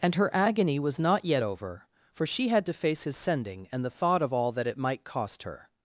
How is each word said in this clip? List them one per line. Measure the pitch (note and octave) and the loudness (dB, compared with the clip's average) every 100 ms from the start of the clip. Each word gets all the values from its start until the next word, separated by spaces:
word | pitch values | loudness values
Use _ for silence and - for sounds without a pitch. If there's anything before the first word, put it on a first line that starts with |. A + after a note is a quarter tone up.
And | F3 | 2
her | E3+ G3+ | 2 2
agony | F#3+ G#3 A3 F3+ C#3+ | 4 2 4 2 2
was | C#3+ C3+ | 0 0
not | E3 G3+ | 2 2
yet | F3 C#3 | 2 2
over; | G#2+ F#2+ F#2+ F2 _ _ _ | 2 -4 -8 -10 _ _ _
for | - D#3+ | -6 -4
she | - B3+ | 0 2
had | A3+ F3+ | 2 0
to | |
face | E3 D#3 D#3 | 0 0 0
his | D3+ C3+ | -4 -4
sending, | - D3+ G2+ F#2+ F#2 | -2 -2 -2 -8 -8
and | B2+ | -4
the | B2 | -4
thought | - F3 F3+ | 0 0 2
of | C#3 | 2
all | B2 A#2+ | 0 0
that | A#2 A#2+ | 0 -2
it | B2+ | -2
might | C3 C3 | -2 -2
cost | - C3+ G#2 - | -6 -6 -6 -8
her. | F#2+ D2+ - _ | -12 -12 -18 _